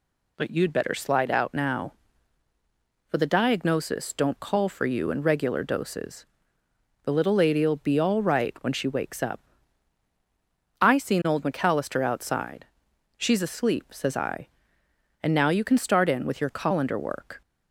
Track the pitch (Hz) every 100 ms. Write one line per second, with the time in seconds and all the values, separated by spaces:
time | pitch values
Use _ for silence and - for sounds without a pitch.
0 | _ _ _ - 139 160 180 139 - -
1 | - 135 131 123 120 147 143 123 131 _
2 | _ _ _ _ _ _ _ _ _ _
3 | _ 160 151 180 240 214 170 160 - -
4 | - - 143 - - 202 196 - 127 123
5 | 80 - 156 151 135 80 143 120 - -
6 | 50 - - _ _ _ _ _ _ _
7 | - 147 175 208 160 151 156 147 143 143
8 | 170 214 202 139 120 - 127 131 135 131
9 | - - 120 - _ _ _ _ _ _
10 | _ _ _ _ _ _ _ _ 196 277
11 | - 190 170 151 143 - 180 151 - 131
12 | 127 123 - - 62 - - _ _ _
13 | _ _ - 226 175 - 233 147 - -
14 | 139 - 62 50 - _ _ _ _ _
15 | _ _ 151 151 147 185 220 262 - 185
16 | 175 127 147 131 139 - - 185 135 107
17 | 65 - _ - _ _ _